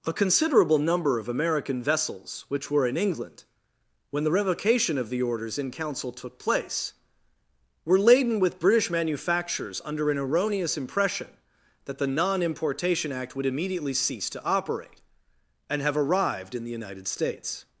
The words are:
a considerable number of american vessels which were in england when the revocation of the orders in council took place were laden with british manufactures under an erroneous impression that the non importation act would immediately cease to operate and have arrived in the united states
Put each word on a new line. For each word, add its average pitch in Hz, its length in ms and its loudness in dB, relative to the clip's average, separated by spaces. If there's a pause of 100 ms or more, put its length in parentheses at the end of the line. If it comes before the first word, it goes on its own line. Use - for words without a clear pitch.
a 165 60 -2
considerable 190 640 4
number 151 400 2
of 107 100 -6
american 139 540 -2
vessels 120 640 -2
which 139 240 -4
were 143 160 2
in 127 100 0
england 135 460 -2 (640)
when 147 140 -2
the 156 80 2
revocation 196 680 2
of 117 140 -2
the 123 100 -2
orders 113 380 -2
in 135 100 -4
council 143 420 -6
took - 280 -14
place - 540 -2 (920)
were 185 140 4
laden 233 400 6
with 185 200 2
british 208 300 4
manufactures 165 960 -2
under 151 240 0
an 143 80 0
erroneous 175 580 0
impression 180 520 -2 (580)
that 135 140 -8
the 139 80 0
non 180 340 0
importation 160 680 -2
act 127 240 -8
would 135 100 -2
immediately 151 480 -2
cease - 380 -4
to - 120 -10
operate 151 600 -4 (680)
and 147 140 -2
have 143 140 0
arrived 139 580 0
in 117 80 -4
the 120 80 -6
united 101 360 -8
states - 580 -6 (160)